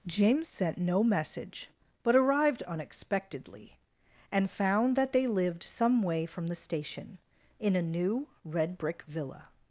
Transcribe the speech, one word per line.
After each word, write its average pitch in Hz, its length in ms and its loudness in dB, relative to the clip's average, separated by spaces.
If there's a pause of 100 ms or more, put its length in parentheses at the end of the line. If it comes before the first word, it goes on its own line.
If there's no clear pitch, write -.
James 226 400 2
sent - 300 -2
no 180 260 2
message, 185 640 -2 (340)
but 240 120 4
arrived 269 480 4
unexpectedly, 156 1120 -6 (540)
and 196 180 2
found 214 460 2
that 262 180 2
they 262 140 2
lived 180 340 0
some 240 400 2
way 165 240 0
from 165 220 -6
the 170 80 -2
station, - 640 -6 (400)
in 208 160 2
a 180 60 4
new, 175 460 -2 (160)
red 170 340 -2
brick 160 300 -4
villa. 147 420 -8 (200)